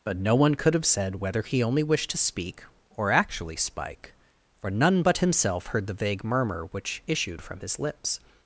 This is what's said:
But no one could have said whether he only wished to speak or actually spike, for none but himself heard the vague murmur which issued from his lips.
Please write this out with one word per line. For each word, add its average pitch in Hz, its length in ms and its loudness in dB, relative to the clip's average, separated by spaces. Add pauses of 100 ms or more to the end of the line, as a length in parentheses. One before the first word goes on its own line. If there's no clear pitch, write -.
But 95 140 -2
no 104 180 4
one 147 200 6
could 156 180 4
have 165 120 0
said 95 300 0
whether 98 260 -2
he 127 220 0
only 131 200 2
wished 151 280 0
to - 60 -4
speak - 460 -4 (340)
or 104 140 0
actually 107 440 0
spike, - 580 -8 (460)
for 98 120 -4
none 160 320 4
but 175 160 4
himself 107 480 0
heard 104 200 -2
the 101 60 -6
vague 101 300 -2
murmur 110 480 -2
which - 360 -8
issued 120 340 -4
from 95 180 -12
his - 200 -6
lips. - 400 -4 (260)